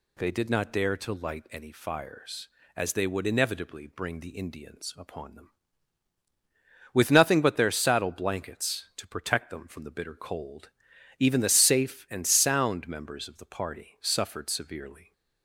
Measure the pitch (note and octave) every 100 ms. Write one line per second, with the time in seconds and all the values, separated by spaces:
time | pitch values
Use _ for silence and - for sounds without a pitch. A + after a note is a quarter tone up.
0 | _ - F2+ F2+ A2+ A2+ G2+ G2+ G2 G2
1 | - F#2+ E2+ D#2 - D#2+ D#2 - - D#2
2 | C#2 - - - - _ _ - F2 G#2+
3 | F#2+ F#2+ G2+ A#2 C3 F#2+ E2+ D#2 D2 -
4 | F2+ E2 D#2 G2+ F#2 D#2 D2 - - -
5 | F2+ F2 C#2+ C#2+ F2 _ _ _ _ _
6 | _ _ _ _ _ _ _ - - B2+
7 | A#2+ D3 E3 E3+ D3 - A2 - - A#2+
8 | F#2+ F2 F#2 F#2+ - - - - - -
9 | - - - A#2 - E2+ E2 - D2+ D#2
10 | D#2+ D2+ - E2+ C#2+ D2 - _ _ -
11 | - _ C3 C3 G#2+ - - C3 C3 -
12 | - G2 F2 - C#3 C#3 B2+ F2+ E2 D#2
13 | D2 C#2+ - D2 - - F2 D2 - _
14 | - - G2+ - D2 - E2 D#2 C#2 C2+
15 | - _ _ _